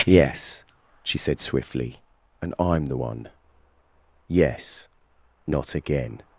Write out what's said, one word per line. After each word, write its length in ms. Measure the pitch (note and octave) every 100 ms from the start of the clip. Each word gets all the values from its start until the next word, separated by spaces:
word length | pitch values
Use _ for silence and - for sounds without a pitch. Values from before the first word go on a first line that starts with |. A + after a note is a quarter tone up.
"Yes," 580 | - F#2 C#2 - - - - _ _ _
she 140 | - -
said 220 | - C#2
swiftly. 600 | - C2 - B1+ A#1+ - _ _ _ _
"And 120 | F2 -
I'm 280 | F2+ E2 C#2+
the 100 | B1+
one?" 340 | A#1+ A1+ A1+ _ _ _ _ _ _ _ _ _ -
"Yes!" 600 | F2 D2 A1+ - - - _ _ _ _ _ -
"Not 300 | D2 - D#2
again!" 460 | - C#2+ A#1+ A1 -